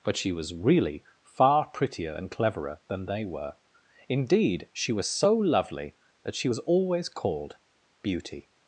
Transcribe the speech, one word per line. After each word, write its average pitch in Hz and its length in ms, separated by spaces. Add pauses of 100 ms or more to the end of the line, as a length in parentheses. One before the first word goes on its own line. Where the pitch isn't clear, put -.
But 104 140
she 98 140
was 82 240
really 90 480 (200)
far 139 440
prettier 85 460
and 87 180
cleverer 78 560
than 95 180
they 101 180
were; 73 320 (540)
indeed, 135 640
she - 180
was 104 160
so 208 280
lovely 92 600 (280)
that - 120
she - 140
was 117 140
always 175 480
called 73 480 (440)
Beauty. 85 480 (180)